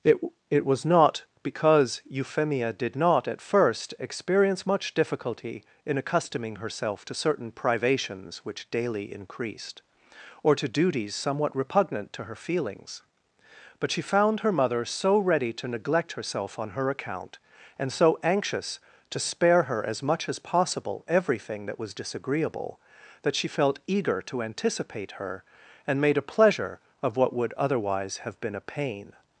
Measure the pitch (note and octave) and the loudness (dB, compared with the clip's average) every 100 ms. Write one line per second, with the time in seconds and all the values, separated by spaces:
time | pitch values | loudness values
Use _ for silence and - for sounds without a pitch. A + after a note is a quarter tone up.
0 | D#3 D3+ - _ _ D3 - C3+ D3+ E3+ | 6 4 2 _ _ 0 2 0 4 8
1 | D3+ - - _ C#3 - D#3+ D#3 B2+ - | 6 4 -14 _ -8 2 6 6 4 -2
2 | - C3 C3 - D3+ C#3 A#2 G#2 A#2 C3+ | -8 -6 -4 -2 0 0 -2 -2 -4 2
3 | F3 D3 B2 - - G3+ D3 A2 - - | 4 4 0 -8 2 4 4 2 -8 -10
4 | B2 - - G3 G3 F#3 F#3+ G3 - - | -10 -8 0 2 2 0 -2 -2 -2 0
5 | D#3 C#3+ B2 A2 A#2 A#2 _ _ - C#3 | 0 -2 -6 -6 -8 -12 _ _ -4 -4
6 | - E3+ - B2+ A2+ G2+ G#2+ - A2+ G2+ | 0 -2 -2 -6 -6 -8 -10 -4 -4 -6
7 | - - D#3+ C#3+ A#2+ - B2+ A#2 A#2+ C3+ | -8 -2 -2 -2 -6 -2 0 2 2 0
8 | - G2 F#2 - A2 - - A#2+ A#2+ G#2+ | -2 -10 -12 -12 -10 -10 -6 -4 -2 -4
9 | G#2 G2+ F#2+ - A#2 - - - _ _ | -8 -12 -14 -8 -8 -8 -16 -16 _ _
10 | _ - - - D#3+ C#3+ C#3 C#3 F3+ C#3 | _ -20 -20 0 2 4 2 2 2 2
11 | G#2 - D3 C#3+ D3 C3+ B2+ G3 G3 A2+ | -4 -4 -4 -2 -2 -2 2 2 2 -4
12 | G2 - G#2 A2+ - F3 A#2+ - - - | -8 -12 -12 -10 -4 -2 -2 -8 -16 -18
13 | _ _ _ _ _ - - _ - - | _ _ _ _ _ -20 -20 _ -4 -4
14 | - G3+ G#3 A3 A3 E3+ B2+ A#2+ A#2 - | 2 4 4 2 0 2 2 0 -4 -2
15 | F#3+ G#3 F#3 D#3 A#2+ A2+ B2+ A#2 G#2 D#3+ | 2 2 4 2 0 -4 -8 -6 0 0
16 | E3+ - A2 B2 G2 - G#2+ F#2+ C3+ C#3 | 0 -10 -6 -6 -6 -6 -8 -4 -4 -4
17 | - F#2 F2+ - _ - - - C3+ - | -8 -10 -10 -18 _ -20 -20 -6 -6 4
18 | E3 - D#3+ G3 - G#2 - - _ _ | 4 6 0 0 -2 -6 -6 -12 _ _
19 | _ C3 - - F3 F3 C#3+ A2+ G#2+ A2 | _ -6 -6 2 6 6 4 -2 -2 -4
20 | C#3 D#3+ - C3 - F3 F#3 - G#2+ G#2 | 0 -2 -2 -8 0 0 2 -2 -6 -8
21 | - F3 F3 A#2 - G#2 G#2 - G#2+ - | 0 0 2 -2 -4 -8 -6 -6 -8 -8
22 | - - - D3 C#3+ - - - _ - | -8 -8 -2 -2 -2 -4 -10 -10 _ -20
23 | - - D3 - E3 - C#3+ C3+ - G3 | -20 -4 -2 -2 -4 2 2 2 -2 0
24 | D#3+ F#2+ - B2+ A2 A2 A3+ - - A2+ | 0 -2 -4 -6 -6 -2 -2 -2 -8 -8
25 | F#2+ - F#2+ F#2+ _ - - - - C#3 | -10 -8 -8 -8 _ -20 -20 -10 -2 2
26 | D3 C#3+ - - A3 - F#2 F#2 _ _ | 4 2 0 6 6 6 -6 -8 _ _
27 | C3+ A2+ B2+ A#2+ A2+ - C#3 C3 G2+ G2 | -2 2 2 2 -2 0 0 0 0 -2
28 | G2 - A#2 - A2+ G2 - - C#3+ G2+ | -4 -6 -10 -6 -6 -6 -8 -6 -6 -6
29 | G2 - _ _ | -12 -20 _ _